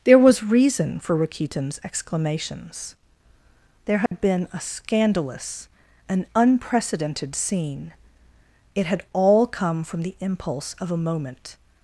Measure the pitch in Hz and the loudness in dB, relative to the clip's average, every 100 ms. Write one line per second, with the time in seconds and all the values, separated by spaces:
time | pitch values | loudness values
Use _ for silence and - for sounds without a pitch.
0 | - 254 262 - 214 233 277 - 151 - | 10 10 10 6 4 4 4 2 -4 -4
1 | - 160 160 - 151 151 139 - 185 - | -2 0 0 -4 -6 -4 -6 -8 -10 -10
2 | - 165 156 156 - - 170 - - - | -6 -4 -2 -4 -8 -12 -14 -14 -16 -18
3 | _ _ _ _ _ _ _ _ - 208 | _ _ _ _ _ _ _ _ -2 0
4 | 196 175 202 180 180 165 - - - 220 | 0 0 0 0 -4 -10 -12 -14 -4 0
5 | 220 185 139 117 - - - _ _ _ | 2 0 -4 -10 -12 -14 -18 _ _ _
6 | - 185 - 226 240 254 - 240 - 165 | -6 -4 -2 2 4 4 0 -2 -2 -4
7 | 151 151 139 - - 190 151 139 160 - | -4 -6 -8 -6 -4 -4 -4 -8 -12 -18
8 | _ _ _ _ _ _ _ - 170 180 | _ _ _ _ _ _ _ -4 -2 -4
9 | - 185 190 208 240 - 175 165 160 170 | -4 2 6 6 4 0 -2 -2 -6 -6
10 | 170 - 190 185 - 131 - - 180 170 | -6 -6 -6 -6 -6 -8 -8 -10 -6 -4
11 | 165 165 135 127 - - _ _ | -2 -4 -6 -12 -20 -20 _ _